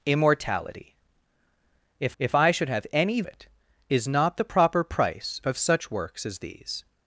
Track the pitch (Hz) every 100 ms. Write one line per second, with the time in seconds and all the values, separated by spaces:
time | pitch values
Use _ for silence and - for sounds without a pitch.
0 | - 147 151 147 - 95 82 - - _
1 | _ _ _ _ _ _ _ _ _ _
2 | 135 - 127 143 160 170 143 113 - 147
3 | 185 240 185 - - _ _ _ _ 131
4 | 113 143 120 - - 190 165 175 165 -
5 | 104 - - - 135 127 - 165 - 107
6 | 82 - 110 95 - - - - _ _